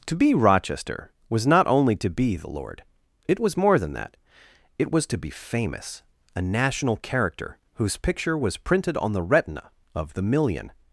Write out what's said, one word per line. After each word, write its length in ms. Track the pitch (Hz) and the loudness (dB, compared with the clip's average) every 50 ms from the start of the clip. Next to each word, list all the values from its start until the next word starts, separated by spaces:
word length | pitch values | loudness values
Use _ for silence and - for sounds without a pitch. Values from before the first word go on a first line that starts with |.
| _ | _
To 80 | - 160 | -6 0
be 180 | 175 277 294 269 | 2 4 4 4
Rochester 760 | 156 113 101 95 92 - - 73 - - - - - - - _ _ _ _ | 6 6 6 6 6 4 -2 -8 -8 -6 -10 -10 -10 -10 -18 _ _ _ _
was 180 | 113 110 110 | -2 2 4
not 200 | 135 160 185 180 | 6 6 6 6
only 280 | - 127 139 143 123 107 | 6 4 4 4 4 2
to 120 | - - 95 | 2 -2 -2
be 260 | 80 - 127 123 95 | 0 0 0 0 0
the 160 | 80 80 71 | -4 -6 -8
lord, 340 | 71 71 65 50 50 - - _ _ _ _ _ _ _ _ | -10 -10 -10 -10 -14 -16 -20 _ _ _ _ _ _ _ _
it 120 | - 185 - | -2 -2 0
was 180 | 233 202 156 | 0 -2 0
more 200 | 180 190 208 196 | 2 4 4 4
than 160 | 135 90 73 69 | 4 2 -2 -6
that. 240 | 57 52 - _ _ _ _ _ - - _ _ _ _ _ _ - | -8 -10 -10 _ _ _ _ _ -20 -20 _ _ _ _ _ _ -4
It 120 | 160 - | -4 0
was 140 | - 165 - | 0 -2 0
to 100 | - 123 | 0 -6
be 120 | 90 - 76 | -6 -6 -10
famous, 720 | - - - - - 117 117 82 - - - - - - _ _ _ _ _ _ _ | -12 -12 -10 -6 -4 -2 -2 -2 -6 -8 -12 -14 -16 -16 _ _ _ _ _ _ _
a 60 | 92 | -4
national 560 | 92 90 98 113 131 139 127 - 147 127 110 | -2 -2 0 0 0 -2 -2 -2 -2 -2 -2
character, 640 | - - - - 127 110 85 _ - - - - _ _ _ _ | -2 -4 -4 -2 -2 -2 -2 _ -8 -12 -12 -12 _ _ _ _
whose 220 | - 113 98 - | -2 -2 -2 -2
picture 400 | - - 180 175 - - 170 160 | -2 -4 -4 -4 -2 -4 -4 -2
was 200 | 151 131 95 - | -2 -2 -4 -4
printed 400 | - _ - 180 196 185 180 156 | -6 _ 0 0 0 0 -2 -4
on 160 | - - 110 104 | -2 -4 -2 -2
the 80 | 95 85 | -2 0
retina 480 | 87 131 165 - - 76 - - - _ _ _ _ _ | 2 2 2 2 0 -12 -12 -14 -16 _ _ _ _ _
of 200 | 82 78 78 - | -8 -8 -6 -6
the 100 | 92 95 | -4 -2
million. 480 | 104 127 156 156 123 82 62 50 - - _ _ _ | 0 0 2 0 0 -2 -4 -8 -12 -16 _ _ _